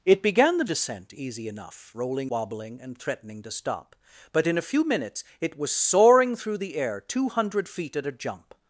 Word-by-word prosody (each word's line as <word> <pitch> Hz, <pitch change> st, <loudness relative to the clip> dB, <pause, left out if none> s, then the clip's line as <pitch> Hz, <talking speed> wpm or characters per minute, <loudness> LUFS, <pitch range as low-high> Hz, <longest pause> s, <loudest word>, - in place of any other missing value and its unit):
It 195 Hz, +1 st, +6 dB
began 255 Hz, -, +5 dB
the 320 Hz, -, +1 dB
descent 120 Hz, -, -3 dB
easy 125 Hz, -5 st, -9 dB
enough, 105 Hz, -1 st, -13 dB
rolling 130 Hz, +2 st, -5 dB
wobbling, 110 Hz, +1 st, -6 dB
and 130 Hz, -1 st, -14 dB
threatening 110 Hz, -3 st, -8 dB
to 110 Hz, 0 st, -15 dB
stop; -, -, -6 dB, 0.4 s
but 160 Hz, +1 st, +2 dB
in 170 Hz, 0 st, +2 dB
a 165 Hz, 0 st, -3 dB
few 310 Hz, +3 st, +2 dB
minutes 245 Hz, -, -3 dB, 0.2 s
it 160 Hz, -2 st, -4 dB
was 145 Hz, -1 st, -1 dB
soaring 240 Hz, +5 st, +7 dB
through 215 Hz, -1 st, -5 dB
the 195 Hz, -2 st, -7 dB
air 100 Hz, -1 st, -3 dB
two 260 Hz, +1 st, -2 dB
hundred 210 Hz, -5 st, -1 dB
feet 155 Hz, -6 st, -8 dB
at 145 Hz, -, -4 dB
a 145 Hz, -, -4 dB
jump. 120 Hz, -, -10 dB
160 Hz, 200 wpm, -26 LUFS, -, 0.4 s, soaring